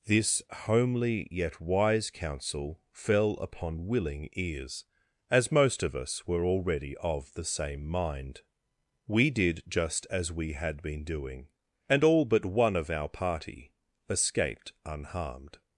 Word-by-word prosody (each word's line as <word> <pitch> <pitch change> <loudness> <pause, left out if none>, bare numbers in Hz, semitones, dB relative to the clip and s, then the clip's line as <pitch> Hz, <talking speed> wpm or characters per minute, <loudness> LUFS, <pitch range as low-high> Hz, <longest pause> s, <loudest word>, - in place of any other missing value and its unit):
This 110 0 +4
homely 120 -2 +1
yet - - -4
wise 105 +5 +3
counsel 75 0 -6
fell 105 -1 +2
upon 85 -2 -7
willing 75 -11 -2
ears, 75 -8 -6 0.4
as 125 -1 +5
most 140 -6 +5
of - - -2
us 65 - -5
were 85 0 0
already 90 -7 -1
of 75 -4 -4
the 85 - -8
same 70 -3 -3
mind. 75 -6 -4 0.7
We 115 +7 +5
did 90 - +1
just 80 -1 -1
as 90 -3 -2
we 80 -2 -5
had 75 -1 -5
been 75 0 -7
doing, 70 -4 -8 0.4
and 140 +2 +5
all 160 -1 +7
but 110 -4 +3
one 110 +2 +3
of 85 -3 -1
our 75 -2 -3
party 90 -3 -6 0.4
escaped - - +1
unharmed. 75 -2 -9
85 Hz, 135 wpm, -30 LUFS, 75-110 Hz, 0.7 s, all